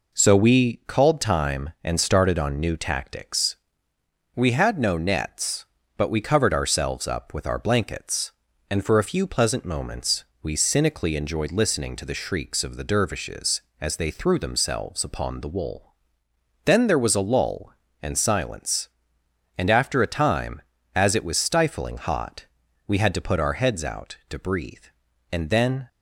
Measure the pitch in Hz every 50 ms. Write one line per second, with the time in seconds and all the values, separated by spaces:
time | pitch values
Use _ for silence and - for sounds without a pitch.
0 | _ _ _ - - 107 101 98 104 117 127 131 123 120 - _ _ - - -
1 | 135 160 160 151 - 113 92 80 73 71 69 69 69 80 - _ - 80 85 82
2 | - - 101 95 95 92 87 80 73 71 71 71 78 85 82 - - - 73 65
3 | - _ - - - _ - - - - - _ _ _ _ _ _ _ _ _
4 | _ _ _ _ _ _ _ 120 127 127 117 139 190 233 226 160 120 101 87 80
5 | 82 95 98 71 - - _ - - - - - - _ _ _ _ _ _ -
6 | 104 - 110 110 - - 151 151 131 101 85 71 71 - - 78 73 67 65 60
7 | - - 62 60 - - - 76 - 65 60 60 - 98 120 120 101 - - -
8 | - - - - - - _ _ _ _ _ _ _ _ 98 98 - - 110 107
9 | 101 - - 185 196 - - - 120 110 131 117 - 90 82 71 64 58 57 60
10 | - - - - - _ _ _ - 80 78 - - - - 139 156 156 - -
11 | - 85 78 73 73 76 80 78 76 73 82 104 110 - - - - 64 62 -
12 | - 69 69 - - - 101 82 64 - - - - 65 64 64 67 - 101 104
13 | 98 80 - - - - - - - - - - _ _ _ _ 76 76 - -
14 | 87 78 - - - 180 185 151 80 65 62 - - - 64 55 50 50 - -
15 | - - - - 67 64 64 62 - 76 80 95 82 62 - - _ _ _ _
16 | _ _ _ _ _ _ _ _ _ _ _ _ _ 143 170 226 247 226 175 143
17 | 120 110 - 101 98 98 123 123 76 55 50 - - - _ _ _ _ _ _
18 | - 73 69 - - 113 107 95 71 57 55 50 _ - - - - _ _ _
19 | _ _ _ _ _ _ _ _ _ _ _ - 92 95 110 120 135 - - 131
20 | 107 - - - 151 143 92 67 60 58 60 - _ _ _ _ _ _ _ 92
21 | 98 104 101 110 - 82 - - - - - 165 165 151 - - 67 60 60 58
22 | - - 76 60 57 - _ - - _ _ _ _ _ _ _ _ - 104 95
23 | 110 101 90 90 - - 95 80 76 71 71 - 123 131 107 82 78 65 53 52
24 | - _ - _ _ _ - 71 - 90 95 92 139 - - - - - _ _
25 | _ _ _ _ _ _ - 82 82 76 95 113 120 127 131 135 131 - _ _